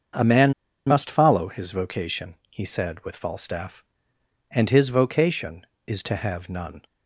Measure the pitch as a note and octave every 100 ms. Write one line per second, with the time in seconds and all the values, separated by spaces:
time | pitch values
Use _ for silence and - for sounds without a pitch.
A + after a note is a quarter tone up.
0 | _ - A#2 B2 C#3 C#3 _ _ C3+ C#3+
1 | - - D#3 G2 E2 - F2+ G2 F#2 -
2 | E2+ - F2 E2+ _ - F#2+ - F2+ D#2+
3 | - - F2 - - F2 F2+ - _ _
4 | _ _ _ _ _ B2+ G#2 C3+ B2+ B2
5 | B2+ - E3+ - E2+ E2+ _ _ - G#2
6 | - G2+ G#2+ F2 F2 F2+ E2 D#2+ _ _